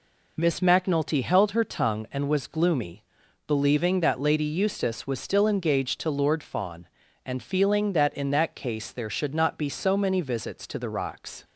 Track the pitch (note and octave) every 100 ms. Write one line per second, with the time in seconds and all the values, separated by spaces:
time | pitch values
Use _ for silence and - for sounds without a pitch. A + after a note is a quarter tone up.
0 | _ _ _ - E3+ - F3+ F3+ F#3+ E3
1 | D#3 C#3+ G#2 F#3 G#3 A3+ A3 - B2 G#2+
2 | A2 C#3 C#3+ D3 - D#3+ F3 D3 F2+ F2+
3 | _ _ _ _ - D3 C#3+ D3 F3 F#3
4 | D#3+ B2 D3 D3+ D3+ D#3+ G3+ - A#2 A2+
5 | - C3 - G3 G#3+ G3+ D#3+ C#3 C3 -
6 | D#3+ C#3+ C#3+ D#3 - B2 F#2 E2+ F2 _
7 | _ _ - C3 - F#3 G3 G#3 G#3 E3+
8 | D3 C#3+ C#3 C#3+ E3 - B2+ A2 - -
9 | A2 - C#3+ D3+ D#3+ - D3 - F#3+ G3
10 | G3 F#3+ C3+ A#2 A2+ F#2 - C3 A2+ G#2
11 | F2 - - - -